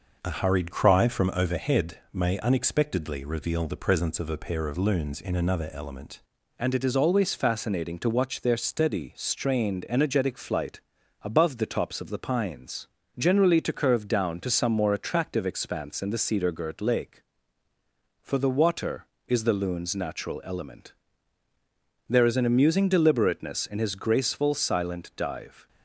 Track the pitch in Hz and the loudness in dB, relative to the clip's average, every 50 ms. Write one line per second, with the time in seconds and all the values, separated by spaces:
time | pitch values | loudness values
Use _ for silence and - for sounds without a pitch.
0 | _ _ _ _ - 90 82 - - 95 95 92 87 87 - - - 104 92 92 | _ _ _ _ -6 -6 -4 0 2 2 2 2 0 -2 -4 4 6 6 8 8
1 | 107 120 - - 95 92 - 90 92 82 87 80 - - 143 104 82 82 - - | 6 2 2 2 0 0 2 0 0 0 0 -4 -2 0 0 0 0 -2 -8 -14
2 | _ _ - 95 90 87 92 95 98 117 131 123 - - - 151 147 147 - 90 | _ _ -4 0 0 0 0 0 2 0 0 2 0 0 0 0 0 2 0 -2
3 | 78 80 73 69 67 73 80 80 - 85 82 82 85 73 - - - - 95 80 | -2 -2 -6 -6 -4 -4 -6 -2 -2 0 0 0 0 -2 -4 -4 2 2 2 4
4 | 85 82 - - 80 78 80 76 - - 85 80 80 76 73 85 95 104 101 87 | 2 -2 -2 -4 -4 -4 -4 -6 -4 -4 -4 -2 -2 -4 -2 0 0 2 2 0
5 | 76 73 69 - - 92 90 90 85 90 92 82 80 - - 71 73 71 67 65 | 0 -2 -6 -6 -6 -4 -2 0 0 0 0 -2 -4 -6 -8 -10 -10 -8 -10 -12
6 | 69 67 - - _ _ _ _ _ _ _ _ 117 127 123 127 131 131 120 135 | -12 -14 -18 -20 _ _ _ _ _ _ _ _ -2 -2 -2 0 -2 0 0 2
7 | 143 170 185 202 196 - - - - 120 113 110 - 113 98 87 80 80 85 87 | 2 2 2 2 0 0 -2 -2 0 0 0 0 -2 -4 -2 -2 -2 -4 -6 -2
8 | - 117 110 123 131 - - - - 123 120 113 - - - - 160 156 117 87 | -2 0 0 0 -2 -2 -6 -2 0 0 0 0 -2 -6 -2 -2 0 0 0 -4
9 | 71 64 _ - - - - - - 139 131 127 110 104 98 90 92 - 120 131 | -6 -8 _ -10 -8 -8 -6 -4 -2 0 0 0 0 0 -2 -4 -4 -2 0 0
10 | 151 147 131 143 127 135 127 - - - 104 85 76 - - - _ _ _ _ | 2 2 2 0 0 0 -4 -6 -6 -2 -2 -2 -2 -4 -8 -16 _ _ _ _
11 | _ _ _ _ - 110 110 151 170 160 135 110 113 - - 110 90 - - - | _ _ _ _ -10 0 4 4 4 4 2 -2 -4 -2 0 -2 -2 -2 -4 -10
12 | 90 80 101 98 - - 127 120 110 92 73 62 64 64 - - - _ _ _ | -8 -8 -8 -8 -4 -2 -2 0 -2 -2 -4 -8 -14 -14 -14 -14 -14 _ _ _
13 | _ _ _ 127 123 170 190 202 196 185 170 160 139 - - - - 131 123 113 | _ _ _ 0 2 4 6 6 6 6 6 4 2 0 -2 0 2 2 2 2
14 | 107 98 110 101 92 87 82 87 - 123 - - 135 117 113 110 107 104 101 101 | 2 0 0 0 0 0 -4 -4 -4 -2 0 0 2 2 2 2 2 2 2 0
15 | - - - 175 160 - - 117 92 92 - - - - 90 80 73 73 - - | -2 -2 -2 -2 -2 0 -2 -2 -2 -2 -4 -4 -6 -6 -6 -6 -6 -8 -8 -6
16 | 98 101 110 117 - - 113 101 90 90 82 82 82 80 80 - 104 117 120 95 | -4 -4 -2 -2 -2 -2 0 0 0 0 -2 -2 -6 -6 -6 -4 -2 0 0 0
17 | 71 _ _ - _ _ _ _ _ _ _ _ _ _ _ _ _ _ _ _ | -4 _ _ -20 _ _ _ _ _ _ _ _ _ _ _ _ _ _ _ _
18 | _ _ _ _ _ - 135 135 131 135 131 131 156 170 170 - - 82 69 - | _ _ _ _ _ -4 -2 0 0 0 2 2 2 2 2 -2 -6 -6 -6 -8
19 | - _ _ _ _ _ 123 117 110 113 104 98 98 92 90 87 87 85 - 98 | -12 _ _ _ _ _ -2 0 2 0 0 2 0 -2 -2 -4 -4 -6 -4 -4
20 | 92 80 78 - - 85 76 73 - 95 92 90 76 67 58 53 _ - _ _ | -4 -6 -6 -8 -8 -6 -8 -8 -6 -8 -8 -8 -8 -10 -14 -18 _ -20 _ _
21 | _ _ _ _ _ _ _ _ _ _ _ _ _ _ _ _ _ _ _ _ | _ _ _ _ _ _ _ _ _ _ _ _ _ _ _ _ _ _ _ _
22 | _ - 117 123 120 120 113 131 120 120 120 123 139 156 160 190 196 185 185 175 | _ 2 4 6 6 6 4 2 2 4 4 4 4 4 4 2 2 2 2 4
23 | 156 156 139 120 107 92 85 - - 73 76 - - - 104 107 113 104 98 98 | 4 4 4 4 2 2 0 -2 -6 -8 -6 -8 -8 -6 -4 -4 -2 -4 -4 -4
24 | - 113 110 131 127 - - - 147 147 143 - - - 98 90 87 87 87 87 | 0 0 2 2 0 -2 -4 -2 -2 -2 0 -2 -2 -2 0 0 0 -2 -6 -8
25 | 85 - _ - 85 73 67 58 53 - - - - _ _ _ | -10 -14 _ -6 -6 -6 -6 -10 -12 -16 -20 -20 -20 _ _ _